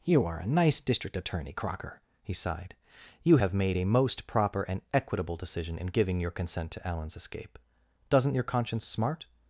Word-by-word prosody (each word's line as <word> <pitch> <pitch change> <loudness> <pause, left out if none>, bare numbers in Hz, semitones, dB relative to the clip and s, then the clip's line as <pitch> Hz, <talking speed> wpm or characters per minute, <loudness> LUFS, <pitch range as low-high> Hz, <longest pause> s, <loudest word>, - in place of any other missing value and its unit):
"You 160 -7 +5
are 85 -1 -5
a 90 - -8
nice 155 +2 +5
district 125 -4 -1
attorney, - - -5
Crocker," - - -7 0.2
he - - -6
sighed. - - -3 0.5
"You 165 -1 +8
have 100 - +3
made 95 -2 +1
a 90 0 0
most 125 +5 +2
proper 105 -3 +1
and 95 0 -5
equitable 85 0 -1
decision 85 -1 -5
in 90 - -6
giving 95 -2 +1
your 85 0 -3
consent 85 -2 -3
to - - -8
Allen's 80 -2 -6
escape. - - -7 0.5
Doesn't 135 0 +5
your 125 -2 +1
conscience 115 -2 -2
smart?" - - +1
95 Hz, 185 wpm, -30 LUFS, 85-125 Hz, 0.5 s, You